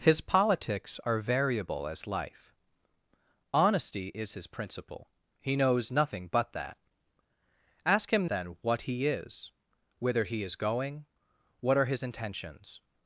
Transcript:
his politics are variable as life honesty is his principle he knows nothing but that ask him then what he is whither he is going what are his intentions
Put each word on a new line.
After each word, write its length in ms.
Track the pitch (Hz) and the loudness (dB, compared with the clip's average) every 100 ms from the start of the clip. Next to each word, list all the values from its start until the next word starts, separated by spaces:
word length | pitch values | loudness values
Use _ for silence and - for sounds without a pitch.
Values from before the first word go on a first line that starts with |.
his 180 | - 156 | 6 4
politics 800 | - 190 214 185 - 98 - - | 4 4 4 2 0 -4 0 0
are 140 | 120 113 | 2 0
variable 680 | 107 127 139 117 87 73 73 | 2 2 2 0 -2 -4 -4
as 200 | 80 - | -6 -4
life 440 | 95 76 - - _ _ _ _ _ _ _ _ _ _ | -4 -4 -12 -20 _ _ _ _ _ _ _ _ _ _
honesty 540 | 143 190 196 - 101 92 | 4 4 4 -2 -6 -6
is 180 | 107 110 | -4 -4
his 140 | 98 - | -4 -8
principle 640 | - 101 - - - - _ _ _ | -8 -6 -6 -8 -14 -14 _ _ _
he 160 | 139 | -4
knows 360 | 139 131 123 110 | 2 4 2 2
nothing 340 | 127 151 92 | 0 0 -2
but 280 | 90 120 123 | 0 0 0
that 240 | 82 69 - _ _ _ _ _ _ _ _ _ _ | -6 -8 -12 _ _ _ _ _ _ _ _ _ _
ask 260 | 165 208 - | 0 2 2
him 160 | 214 175 | 2 2
then 280 | 98 87 85 | -2 -4 -4
what 200 | 117 117 | -2 0
he 240 | - 123 143 | -2 -2 -2
is 440 | 113 - - - _ _ _ _ _ | -2 -6 -8 -8 _ _ _ _ _
whither 260 | 123 117 | 0 0
he 180 | 101 113 | 0 -2
is 120 | 95 | -4
going 500 | - 107 120 139 147 151 _ _ _ _ _ | -2 -2 0 -4 -8 -16 _ _ _ _ _
what 160 | 120 135 | 2 4
are 80 | |
his 180 | 131 135 | 4 0
intentions 760 | 123 117 110 98 85 73 - - _ _ | -2 -6 -8 -8 -12 -14 -14 -14 _ _